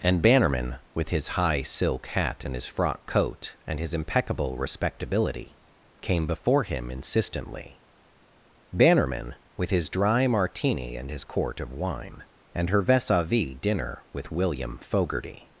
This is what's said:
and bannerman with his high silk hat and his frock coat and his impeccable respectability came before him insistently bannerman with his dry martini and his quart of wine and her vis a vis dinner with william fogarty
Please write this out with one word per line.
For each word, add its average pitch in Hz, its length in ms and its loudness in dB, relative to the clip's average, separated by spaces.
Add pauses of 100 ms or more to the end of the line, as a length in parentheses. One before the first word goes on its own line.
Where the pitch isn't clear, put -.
and 90 180 4
bannerman 71 560 4 (160)
with 80 160 -2
his 80 200 0
high 80 320 0
silk 69 460 0
hat 80 360 -2
and 65 120 -4
his 62 100 -4
frock - 400 -2
coat - 500 -2 (120)
and 78 120 -4
his 80 140 -2
impeccable 76 640 -2
respectability 67 1000 -4 (440)
came 85 240 0
before 123 380 0
him 62 260 -4
insistently - 960 -4 (920)
bannerman 85 600 4 (200)
with 90 140 -2
his 87 200 2
dry 107 380 2
martini 92 680 0
and 64 140 -6
his 73 140 -4
quart 65 360 -2
of 60 120 -6
wine 87 520 -6 (300)
and 87 160 0
her 101 120 4
vis 127 280 4
a 90 140 4
vis 82 320 0
dinner 76 560 -2
with - 200 -6
william 71 480 -2
fogarty - 720 -4 (100)